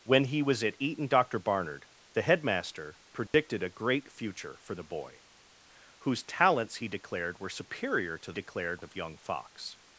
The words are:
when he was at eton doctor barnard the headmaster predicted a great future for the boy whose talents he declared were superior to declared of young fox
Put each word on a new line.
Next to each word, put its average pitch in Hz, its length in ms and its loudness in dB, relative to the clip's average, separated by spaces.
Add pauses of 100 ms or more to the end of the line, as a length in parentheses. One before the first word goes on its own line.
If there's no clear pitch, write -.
when 135 220 6
he 143 160 0
was 135 220 2
at 107 160 0
eton 151 260 -2
doctor 127 320 4
barnard 90 480 0 (280)
the 110 100 2
headmaster 104 760 0 (140)
predicted 123 480 2
a 90 80 -2
great 123 420 -2
future - 480 -8
for - 140 -10
the 87 100 -8
boy 73 380 -10 (800)
whose 127 240 -2
talents 156 540 4
he 117 100 -6
declared 90 500 -4
were 95 120 -6
superior 104 680 -4
to - 160 -12
declared 87 500 -4
of 78 140 -16
young 82 200 -8
fox - 600 -8 (220)